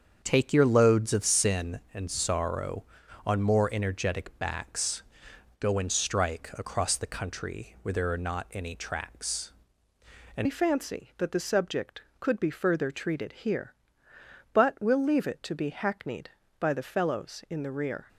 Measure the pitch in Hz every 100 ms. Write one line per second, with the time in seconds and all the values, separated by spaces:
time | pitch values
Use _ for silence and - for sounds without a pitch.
0 | _ _ - 135 - 147 135 117 113 113
1 | 110 107 - - 104 92 87 - _ 101
2 | 95 - - 85 85 90 95 95 - -
3 | - - - 104 101 107 104 110 101 95
4 | 95 95 - - 85 82 - - - -
5 | - - - - - _ 104 98 92 -
6 | - 104 87 82 - - - - 90 -
7 | - - 92 - 92 92 117 - - 92
8 | 90 85 87 87 - 101 85 85 - 80
9 | - - - - - - _ _ _ _
10 | - - - - 220 - 339 285 - -
11 | - - 175 180 - 202 185 143 - -
12 | _ _ - 233 165 - 185 165 139 -
13 | 180 156 110 - 226 170 - _ _ _
14 | _ - - - _ 214 262 - 208 262
15 | 269 294 143 - - 156 147 - 202 -
16 | 143 107 - _ _ _ 160 131 - 196
17 | 175 117 - - - 160 139 135 143 110
18 | -